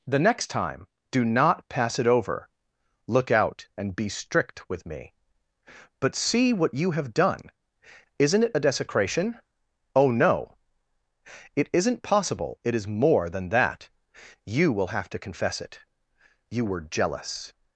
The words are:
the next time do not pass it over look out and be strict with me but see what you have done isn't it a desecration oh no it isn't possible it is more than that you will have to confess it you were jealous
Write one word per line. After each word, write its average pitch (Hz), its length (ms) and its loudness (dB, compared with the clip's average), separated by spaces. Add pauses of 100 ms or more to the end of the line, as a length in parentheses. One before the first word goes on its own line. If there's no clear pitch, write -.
the 131 100 0
next 202 300 2
time 80 400 -6 (240)
do 127 120 2
not 123 460 2
pass 120 300 -2
it 120 80 2
over 117 420 0 (560)
look 127 240 0
out 107 380 2 (100)
and 98 180 -6
be 107 140 -4
strict - 580 -6
with 87 160 -8
me 71 300 -14 (880)
but 135 160 -2
see 247 380 2
what 165 200 0
you 160 160 -2
have 143 240 -4
done 151 380 0 (680)
isn't 170 260 4
it 226 100 0
a 147 80 0
desecration 139 800 0 (540)
oh 135 160 6
no 117 440 2 (1000)
it 143 180 -2
isn't 220 300 0
possible 101 600 -2
it 117 120 0
is 104 120 -2
more 104 440 2
than 92 180 -6
that 113 400 0 (560)
you 139 260 2
will 98 180 0
have 101 200 -6
to 87 100 -10
confess - 440 -6
it - 160 -16 (720)
you 117 160 -4
were 90 160 -4
jealous - 720 -4 (220)